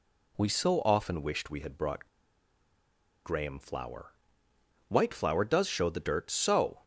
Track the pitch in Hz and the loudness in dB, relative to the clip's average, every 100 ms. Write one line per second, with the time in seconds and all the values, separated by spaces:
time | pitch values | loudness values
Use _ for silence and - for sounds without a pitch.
0 | _ _ _ - 104 - 180 175 - 104 | _ _ _ 0 0 2 2 2 4 4
1 | - 85 73 76 - 73 73 67 73 71 | 2 -4 -2 -4 -6 -8 -8 -4 -4 -4
2 | - _ _ _ _ _ _ _ _ _ | -12 _ _ _ _ _ _ _ _ _
3 | _ _ - 80 73 67 - 69 60 58 | _ _ -4 -4 -2 -8 -8 -8 -8 -12
4 | - _ _ _ _ _ _ _ _ 110 | -16 _ _ _ _ _ _ _ _ 2
5 | 233 - 82 82 104 170 196 - 87 80 | 2 0 0 2 2 2 0 0 0 0
6 | 80 76 - - - 202 - - | -2 -2 -2 -2 2 2 2 -4